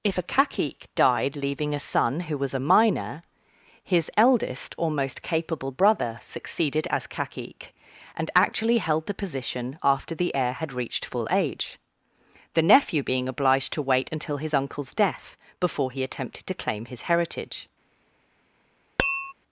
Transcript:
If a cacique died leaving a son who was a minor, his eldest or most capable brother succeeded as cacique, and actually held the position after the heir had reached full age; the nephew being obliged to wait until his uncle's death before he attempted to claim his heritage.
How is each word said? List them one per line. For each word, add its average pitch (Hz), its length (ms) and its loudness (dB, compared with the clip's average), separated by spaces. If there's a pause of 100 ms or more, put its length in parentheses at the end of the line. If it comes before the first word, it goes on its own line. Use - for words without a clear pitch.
If 196 160 0
a 180 60 -2
cacique - 720 -2
died 131 400 4
leaving 143 400 -2
a 147 40 -2
son 143 420 0
who 156 160 -4
was 135 180 -2
a 127 60 0
minor, 151 640 2 (580)
his 170 340 2
eldest 233 600 2
or 160 160 0
most 139 300 -2
capable 160 500 -2
brother 131 480 2
succeeded - 680 -2
as - 200 -2
cacique, - 680 -8 (400)
and - 180 -2
actually 226 440 2
held 160 300 0
the - 140 -6
position 135 600 -6
after 139 320 0
the 170 200 -2
heir 127 180 0
had 135 220 -6
reached - 320 -4
full 117 240 -4
age; 165 480 -2 (760)
the 160 160 2
nephew 196 340 6
being 127 240 0
obliged 135 460 2
to 156 100 -2
wait 131 300 2
until 151 240 -2
his 147 160 -2
uncle's 139 420 -2
death - 440 -2 (220)
before 143 320 0
he 127 120 -2
attempted - 420 -6
to 185 80 -4
claim 110 300 -4
his - 240 -10
heritage. - 640 -2 (1800)